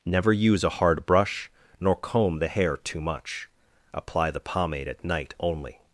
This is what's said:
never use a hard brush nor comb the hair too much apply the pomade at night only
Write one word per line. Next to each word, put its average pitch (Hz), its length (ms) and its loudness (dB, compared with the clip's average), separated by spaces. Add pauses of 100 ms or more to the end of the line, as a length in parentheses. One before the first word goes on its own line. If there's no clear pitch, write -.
never 92 280 2
use 107 300 4
a 87 60 2
hard 85 360 2
brush - 460 2 (280)
nor 95 160 2
comb 95 440 0
the 80 80 0
hair 82 300 0
too - 240 -10
much - 460 -8 (460)
apply 80 380 -2
the 73 80 -8
pomade 76 500 -4
at - 180 -10
night 80 340 -4
only 78 400 -4 (160)